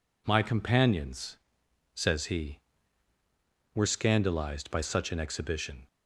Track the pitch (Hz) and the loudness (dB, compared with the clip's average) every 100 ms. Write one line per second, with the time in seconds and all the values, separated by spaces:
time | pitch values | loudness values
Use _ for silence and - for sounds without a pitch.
0 | _ _ - 107 107 113 92 123 127 92 | _ _ 2 2 4 0 2 4 4 2
1 | 69 64 - - _ _ _ _ _ - | -2 -10 -14 -16 _ _ _ _ _ -2
2 | - 78 - 87 76 73 _ _ _ _ | 0 0 -2 -6 -6 -12 _ _ _ _
3 | _ _ _ _ _ _ _ 110 104 - | _ _ _ _ _ _ _ 0 0 2
4 | 113 110 92 82 76 76 - 82 76 92 | 4 4 4 0 -2 -6 -4 -4 0 -2
5 | - 85 78 - 78 78 - 67 69 _ | -2 -4 -4 -6 -6 -6 -6 -12 -20 _